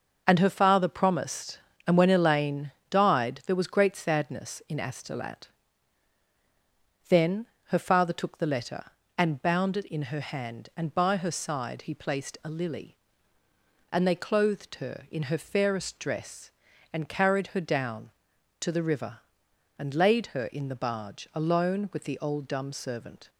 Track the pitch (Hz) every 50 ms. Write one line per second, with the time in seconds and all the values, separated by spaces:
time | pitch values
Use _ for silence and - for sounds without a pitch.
0 | _ _ _ _ _ - 185 165 190 190 - - 202 190 196 196 180 170 _ -
1 | - 190 180 147 - 143 - - - - - - _ _ _ _ _ - 175 175
2 | 180 185 190 180 170 160 151 147 147 143 143 143 147 143 _ _ _ _ - 196
3 | 202 202 165 131 117 120 131 - _ - 190 180 175 - - 208 202 196 - -
4 | - 170 156 151 147 - - - 120 - - - - - 156 143 92 127 - -
5 | - - - 120 117 - - _ - _ _ _ _ _ _ _ _ _ _ _
6 | _ _ _ _ _ _ _ _ _ _ _ _ _ _ _ _ _ _ _ _
7 | _ - 185 170 160 170 190 214 233 _ _ _ _ _ - 170 - - 190 180
8 | 180 170 170 - - 170 - _ 165 156 139 120 - - - - - - _ _
9 | _ _ _ - 180 160 151 131 - 175 170 180 190 190 185 208 196 - - 151
10 | 147 117 151 147 131 - - 139 123 117 117 117 113 - _ - 165 151 - 180
11 | 180 185 202 190 165 180 151 - - - 151 135 123 117 123 127 - - 151 _
12 | - 156 143 139 139 - - - - 160 156 160 175 175 135 107 - - _ _
13 | _ _ _ _ _ _ _ _ _ _ _ _ _ _ _ _ _ _ - 180
14 | 185 185 175 175 - - 214 208 208 214 202 - - _ - - 143 123 - -
15 | - - - 160 147 123 160 151 - - - 202 202 202 196 185 - - - _
16 | - 143 117 - - - - - - - _ _ _ _ _ _ _ _ - 160
17 | 151 - - - 190 190 196 196 185 - - 196 165 - 156 135 131 120 110 110
18 | 110 113 _ _ _ _ _ _ _ _ _ _ - 180 160 170 165 160 151 120
19 | 120 107 110 - _ _ _ _ _ _ _ _ _ _ _ - 143 143 135 156
20 | 180 208 233 240 202 - - 135 117 - - 143 139 135 131 120 131 123 117 110
21 | 107 101 95 - - _ _ 156 156 165 170 170 175 180 190 196 208 190 - 151
22 | - - 139 - 156 147 147 147 139 - 147 135 135 139 139 - - 131 120 117
23 | 110 82 78 - - _ _